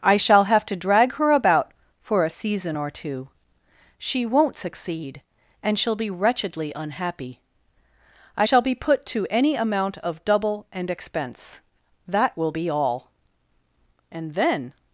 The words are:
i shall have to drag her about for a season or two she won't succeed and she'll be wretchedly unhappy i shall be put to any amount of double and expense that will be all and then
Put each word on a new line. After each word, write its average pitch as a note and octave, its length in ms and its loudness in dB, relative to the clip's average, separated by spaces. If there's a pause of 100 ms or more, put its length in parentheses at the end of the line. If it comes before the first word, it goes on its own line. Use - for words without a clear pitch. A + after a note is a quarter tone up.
i G3 140 6
shall G3+ 280 6
have G#3+ 200 2
to G3+ 100 -6
drag G3+ 380 4
her D4+ 180 2
about G3 400 4 (300)
for F#3+ 240 2
a D#3+ 40 -2
season F3+ 480 -4
or D3 140 -4
two C3+ 400 -8 (680)
she B3 280 -4
won't C4+ 300 2
succeed D#3+ 680 -8 (400)
and G#3+ 160 0
she'll A3 180 0
be G#3+ 140 -4
wretchedly F3+ 640 -2
unhappy D3+ 680 -8 (960)
i G#3+ 100 2
shall A#3+ 200 6
be B3+ 140 -2
put C4+ 320 0
to G3+ 240 -4
any C4+ 240 2
amount G3+ 440 -2
of E3 260 -6
double G#3 460 0
and F3+ 200 -6
expense - 680 -8 (460)
that G3+ 300 0
will D#3+ 140 0
be E3 180 -4
all C#3 420 -2 (1000)
and D#3+ 240 -10
then F3+ 400 -2 (180)